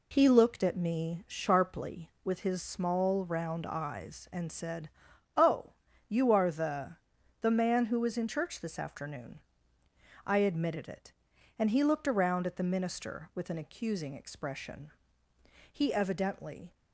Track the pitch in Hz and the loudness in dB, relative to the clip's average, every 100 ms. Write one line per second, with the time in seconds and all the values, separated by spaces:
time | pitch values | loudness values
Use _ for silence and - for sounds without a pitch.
0 | _ - 277 247 233 - 185 - 170 165 | _ 6 8 8 6 4 0 0 -2 -2
1 | 165 170 - - - 185 185 - - - | -2 -6 -10 -6 4 4 4 -2 -8 -10
2 | 160 _ - 180 190 185 - - 175 180 | -16 _ -6 -2 -2 -4 -6 -4 -2 0
3 | 190 196 180 165 165 165 - 160 151 110 | 0 0 -2 -4 -4 -6 -6 -6 -6 -8
4 | 80 - - 180 165 - 165 165 156 _ | -12 -14 -10 -8 -6 -6 -8 -8 -12 _
5 | - - _ - 320 - - _ _ _ | -20 -20 _ 4 6 4 -6 _ _ _
6 | _ 220 262 208 180 151 160 143 139 170 | _ 0 4 4 4 0 -4 -4 -8 -16
7 | _ _ _ _ 226 226 233 240 226 240 | _ _ _ _ 0 2 2 2 2 0
8 | 233 233 226 - 349 - 160 - 147 - | 0 -2 -4 -4 -4 -6 -10 -8 -10 -8
9 | 143 139 117 151 _ _ _ _ _ _ | -10 -10 -12 -18 _ _ _ _ _ _
10 | - - - 202 202 165 170 151 - - | -20 -14 0 2 2 2 -2 -4 -10 -14
11 | - _ _ _ _ - 220 247 294 302 | -18 _ _ _ _ -2 2 4 4 2
12 | 294 214 180 180 180 180 180 185 180 - | 2 2 2 2 -2 -2 -2 0 -2 -6
13 | - - 156 - 170 165 - - 226 202 | -8 -10 -10 -10 -6 -8 -8 -8 -4 -4
14 | 143 135 - - 147 135 - - 147 _ | -6 -10 -14 -8 -8 -8 -12 -14 -18 _
15 | _ _ _ _ _ - - - 285 202 | _ _ _ _ _ -20 -20 -4 -2 0
16 | 196 180 190 - 151 - 175 _ _ | -2 0 -2 -4 -12 -12 -16 _ _